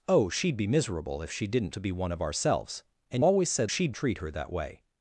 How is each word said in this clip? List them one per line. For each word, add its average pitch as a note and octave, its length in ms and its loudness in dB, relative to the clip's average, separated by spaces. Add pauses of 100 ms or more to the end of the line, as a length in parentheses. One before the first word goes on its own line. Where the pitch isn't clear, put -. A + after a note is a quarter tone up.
"Oh, C#3 220 6
she'd D3+ 280 0
be G#2 100 0
miserable E2+ 540 0
if D#2+ 100 -8
she - 160 -4
didn't G#2 280 0
to G#2 100 -8
be F#2+ 120 -2
one F2+ 200 -2
of E2+ 100 -4
ourselves D#2 640 -2 (260)
and B2 140 0
always F#3 280 4
said A2 240 0
she'd C#3 280 0
treat A2+ 280 -2
her D#2 140 -6
that D#2 200 -6
way." D#2+ 300 -6 (180)